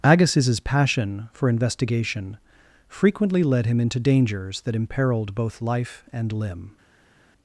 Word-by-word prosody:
Agassiz's 145 - +6
passion 120 -6 0
for 130 - -1
investigation 115 -4 -1 0.5
frequently 195 -2 +2
led 125 -6 +2
him 120 0 +2
into 120 +1 0
dangers 110 -8 +1
that 120 - -4
imperiled 110 -2 -1
both 115 0 -5
life 120 +1 -4
and 115 -2 -5
limb. 100 -3 -7
120 Hz, 120 wpm, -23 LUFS, 110-130 Hz, 0.5 s, Agassiz's